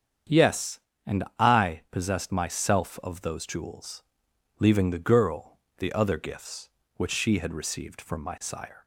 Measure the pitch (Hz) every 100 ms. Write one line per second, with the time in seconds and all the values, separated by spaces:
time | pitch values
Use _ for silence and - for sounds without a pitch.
0 | _ _ - 151 135 - - - _ _
1 | - 101 - - 117 117 92 80 _ -
2 | 90 92 - 92 87 - - 98 85 -
3 | 92 87 82 82 - 85 85 - - -
4 | _ _ _ _ _ _ 104 104 92 85
5 | 82 117 95 76 - _ _ _ 95 -
6 | 104 80 76 67 - - - _ _ -
7 | 90 - - 101 82 80 - - 76 -
8 | - 80 76 - - - - -